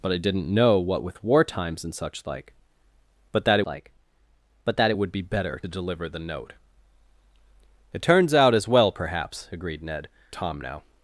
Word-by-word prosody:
But 95 - -3
I 90 - +1
didn't 95 +1 -2
know 115 -2 +6
what 95 0 -2
with 90 +1 -11
war 145 +9 +6
times 85 - -7
and 85 -1 -9
such - - -9
like - - -10 0.8
but - - 0
that - - +6
like - - -11 0.7
but - - -1
that 110 0 +4
it 105 - -2
would 100 -3 -2
be 100 -2 -5
better 95 0 -4
deliver 90 -2 -7
the 80 - -10
note." 80 -3 -10 1.4
"It - - -8
turns 170 -2 +5
out 130 -5 +8
as 105 -1 0
well, 125 +1 +6
perhaps," - - -7
agreed 80 -3 -9
Ned. 80 -2 -8 0.2
"Tom 80 -4 -7
now." 65 -1 -11
95 Hz, 180 wpm, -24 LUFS, 85-110 Hz, 1.4 s, out